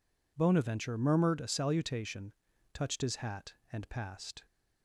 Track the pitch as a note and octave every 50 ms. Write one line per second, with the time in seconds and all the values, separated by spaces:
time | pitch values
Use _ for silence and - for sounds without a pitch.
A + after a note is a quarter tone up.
0 | _ _ _ _ _ _ _ C#3 D#3+ F3 F#3 E3+ A#2+ A#2+ A2+ A2 - - A#2 A2
1 | A#2+ C#3+ D3+ E3 E3+ E3 E3 D3 C3+ A#2+ - - C#3 C#3 D3+ E3 D3+ - B2+ A#2
2 | A2 - - G2 G2 G#2 - _ _ _ _ _ _ _ _ - C#3+ C3 - -
3 | C#3 B2 - - - A2+ G2+ G2 - - - _ _ _ - A2 G2+ _ - B2
4 | G#2+ F#2+ F#2+ - - - - - _ _ _ _ _ _ _ _